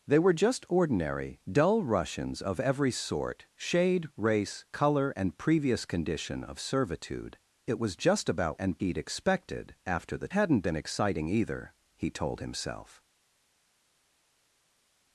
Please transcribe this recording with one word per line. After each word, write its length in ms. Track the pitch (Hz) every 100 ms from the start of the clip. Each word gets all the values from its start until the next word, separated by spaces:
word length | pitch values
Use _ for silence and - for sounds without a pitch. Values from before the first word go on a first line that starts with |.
| -
They 100 | 147
were 160 | 185
just 320 | 165 208 262 -
ordinary, 720 | 180 170 104 76 69 67 65 -
dull 340 | 95 170 226
Russians 580 | 147 101 78 - 65 64
of 180 | 98 92
every 320 | 131 135 139
sort, 540 | - - 78 62 - -
shade, 540 | _ - 175 185 185 156 -
race, 480 | 107 107 98 - -
color 400 | - 147 147 139
and 260 | - 95 -
previous 480 | - 160 139 107
condition 580 | - 90 80 76 - 65
of 180 | 62 71
servitude. 760 | - 135 113 78 - 64 57 - _ _ -
It 120 | 117
was 180 | 113 87
just 340 | - 120 -
about 280 | 90 85
and 260 | - 98 85
he'd 220 | 92 80
expected 760 | - - - 190 - 62 - -
after 320 | - 87 - 76
the 120 | -
hadn't 320 | 196 202 123
been 140 | 90 78
exciting 520 | - - 104 82 78
either, 460 | 110 80 65 55 _ _ _
he 140 | 80
told 300 | - 76 57
himself. 600 | 64 62 - 53 53 - _ _ _ _ _ _ _ _ _ _ _ _ _ _ _ _ _ _ _ _ _